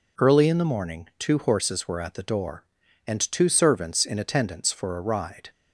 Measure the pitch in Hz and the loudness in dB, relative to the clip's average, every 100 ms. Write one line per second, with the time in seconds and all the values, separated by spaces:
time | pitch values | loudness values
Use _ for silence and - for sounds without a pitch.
0 | _ - 127 147 151 165 165 113 87 82 | _ 2 6 8 6 2 0 -2 -4 -8
1 | 85 _ - 151 - 104 - 92 - 85 | -12 _ -2 0 2 0 0 -6 -6 -6
2 | 82 - 95 107 87 78 _ _ _ _ | -6 -8 -4 -4 -4 -10 _ _ _ _
3 | - 110 - - 180 - 160 123 82 - | -6 -4 -4 0 2 4 4 2 -2 -2
4 | - 104 101 143 107 82 - - 98 87 | -2 -2 -2 -2 -2 -4 -6 -4 -6 -4
5 | 98 107 82 - - _ _ | -4 -4 -4 -12 -20 _ _